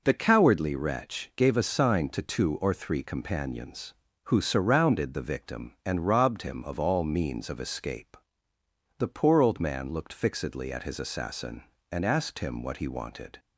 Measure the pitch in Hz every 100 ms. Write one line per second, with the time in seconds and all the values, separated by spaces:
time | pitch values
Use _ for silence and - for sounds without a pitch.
0 | - 127 - 220 165 82 78 69 73 64
1 | - - - - 127 120 104 - 127 98
2 | 69 - - - 85 76 98 90 - 73
3 | - 67 62 82 69 58 62 - - _
4 | _ _ - 110 - 107 95 139 165 98
5 | 69 69 65 69 - 58 58 _ - 90
6 | 87 113 131 107 65 64 65 - 78 92
7 | 78 80 78 58 - 64 62 - 71 57
8 | - - _ _ _ _ _ _ _ _
9 | 117 - 151 160 123 101 80 67 67 78
10 | - - 113 - 76 65 65 64 76 64
11 | 65 - 58 - 60 57 _ _ _ 87
12 | 98 151 - - 73 58 64 - 71 64
13 | 58 - 60 - _